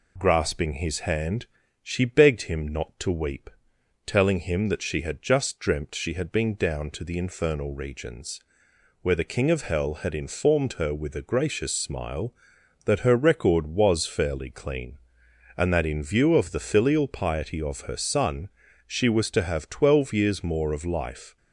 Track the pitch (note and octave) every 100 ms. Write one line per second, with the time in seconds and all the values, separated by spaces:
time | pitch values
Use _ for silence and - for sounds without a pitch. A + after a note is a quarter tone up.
0 | _ - F#2 E2 D2+ - E2 C#2+ E2 -
1 | - D#2+ D#2 A2+ - _ _ _ - -
2 | B2 - D3+ A2+ - D#2+ D2+ D#2 - _
3 | - E2+ D2+ C2+ - _ _ _ _ _
4 | - G#2 F#2+ F#2+ F2+ F2 G#2+ F2+ - D#2+
5 | D#2 C#2 - C3+ - - - D2+ D2 -
6 | - E2 E2+ A2 A2+ G#2 F#2 D2+ D2 -
7 | D#2+ E2+ F2+ - E2 D2+ C#2+ C#2 C#2 C2+
8 | B1 A1+ - - _ _ _ _ _ _
9 | F2+ E2+ E2 - C#3 E3 - D#2+ C#2+ D#2
10 | F2+ D#2 C#2 - D3 D3+ C3+ - D#2 D2+
11 | D2+ C#2+ C2+ A#2+ D3+ - C#2 - - C2+
12 | A#1+ C#2 A#2 _ _ _ _ _ - G#2
13 | B2 A#2+ D#3 - G2 E2 D2+ F2 G#2 E2
14 | - - D2 C2+ C2 - - B1+ B1 C2
15 | _ _ _ _ _ - F2+ F2 D#2+ D2+
16 | D2 G#2+ D3 D#3+ F2+ D#2 - G#2 B2+ D3+
17 | C#3 - F#2 D#2+ D2 D#2+ D2 C#2+ - B1+
18 | - C#3+ A2+ C#2+ F2 _ _ _ _ -
19 | B2+ A2 G#2 - F2 E2 - - C#3+ D3
20 | C3+ G#2+ G#2 G2 E2+ D#2+ D#2 D2+ F2 E2+
21 | A#1+ B1 - _ _